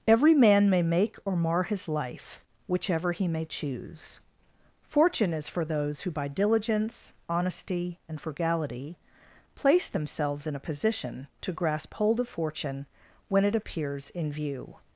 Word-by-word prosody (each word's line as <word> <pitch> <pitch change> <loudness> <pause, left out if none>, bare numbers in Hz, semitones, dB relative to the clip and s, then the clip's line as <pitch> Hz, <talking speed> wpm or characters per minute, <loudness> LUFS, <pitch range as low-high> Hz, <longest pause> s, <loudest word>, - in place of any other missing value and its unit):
Every 250 +9 +8
man 205 -8 +7
may 185 -2 +4
make 170 +5 +2
or 195 -2 -1
mar 170 +1 +2
his 195 0 -4
life, 150 -5 -5 0.3
whichever 180 -1 0
he 180 +2 -1
may 160 -1 -2
choose. 150 0 -6 0.6
Fortune 295 - +3
is 155 -2 -4
for 170 +2 -2
those 150 -2 -2
who, 180 - -3
by 145 -3 -3
diligence, 215 +6 0 0.2
honesty 175 0 -2
and 155 -1 -7
frugality, 155 -2 -3 0.6
place 310 +5 +4
themselves 150 -1 -3
in 150 - -3
a - - -5
position 145 - -2
to 185 - -3
grasp 155 -2 -2
hold 220 +2 +2
of 245 - 0
fortune 150 - -4 0.4
when 195 0 +4
it 205 +2 +2
appears 140 -9 -4
in 160 -4 -4
view. 145 -3 -6
170 Hz, 150 wpm, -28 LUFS, 150-200 Hz, 0.6 s, Every